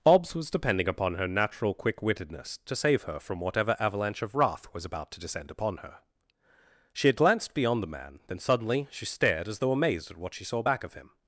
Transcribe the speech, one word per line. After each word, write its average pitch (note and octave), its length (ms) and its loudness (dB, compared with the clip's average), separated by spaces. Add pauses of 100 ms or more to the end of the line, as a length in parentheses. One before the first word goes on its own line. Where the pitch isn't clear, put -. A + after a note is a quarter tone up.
Bobs F3 300 8
was E3 160 -4
depending F#2+ 380 2
upon F#2 280 0
her F#2 120 0
natural G2+ 480 0
quick - 260 -2
wittedness E2+ 640 -4
to C3 100 -6
save D3 280 2
her D2+ 160 -8
from F#2 200 -8
whatever G#2 400 0
avalanche G#2 440 -2
of G#2+ 100 -8
wrath B2+ 400 2
was E2+ 100 -8
about E2 280 -8
to - 80 -14
descend E2 320 -8
upon G#2 260 -4
her. - 200 -14 (960)
She - 160 2
had C3 80 6
glanced G#3 380 4
beyond A#2 300 2
the F2 40 -6
man, C#2 380 -12
then F#2 140 -8
suddenly B2 500 0
she - 160 -12
stared F2+ 420 0
as G#2+ 120 -8
though C3 120 2
amazed C3 380 0
at E2+ 80 -14
what F2 160 -8
she - 100 -12
saw A#2 200 -2
back C3 240 0
of - 80 -14
him. D2 180 -20 (160)